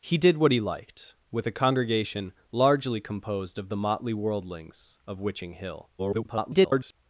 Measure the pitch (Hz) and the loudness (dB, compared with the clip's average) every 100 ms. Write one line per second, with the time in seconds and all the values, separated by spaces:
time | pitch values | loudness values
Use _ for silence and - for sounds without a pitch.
0 | - 165 180 156 151 123 101 76 - - | 0 4 4 6 4 4 2 -6 -10 -20
1 | - _ _ 117 113 - 131 131 117 110 | -20 _ _ -4 -4 2 2 2 2 0
2 | 104 104 95 _ _ 113 135 143 127 110 | 0 -6 -8 _ _ 2 4 4 0 -6
3 | - 104 107 101 95 - 98 101 104 107 | -4 -8 -4 -4 -4 -10 -6 -4 -2 -2
4 | 120 107 107 104 92 85 80 - - - | -2 -2 -2 -2 -6 -12 -12 -16 -18 -18
5 | - 98 101 - 87 - 92 76 - - | -12 -6 -6 -6 -12 -10 -10 -10 -16 -6
6 | 98 107 110 107 - 156 190 135 - _ | -2 -2 -2 -4 2 4 6 4 0 _